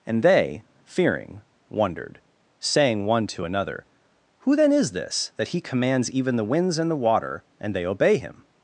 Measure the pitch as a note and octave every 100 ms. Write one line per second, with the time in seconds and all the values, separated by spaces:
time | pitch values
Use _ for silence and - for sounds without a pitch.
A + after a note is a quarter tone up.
0 | - A2+ E3 F3+ D2 D2+ _ _ _ -
1 | E3 D2 G1+ G#2 _ _ _ G#2 G2+ D#2+
2 | - - _ _ _ _ - - C#3 G#2+
3 | G2+ A#2 G#2 - E2+ G2 E2+ - _ _
4 | _ _ _ _ - D4 D4 D4 E3+ F#2
5 | B1+ - - - A2 F3 - B2+ B2+ C3
6 | A2+ C3 B2+ A#2+ G#2 D#3 F#3 D#3+ E3 D#3
7 | A2+ A2 C2+ D#2 _ _ G#2 F#2+ F2 G2+
8 | E3+ G3+ D2 - _ _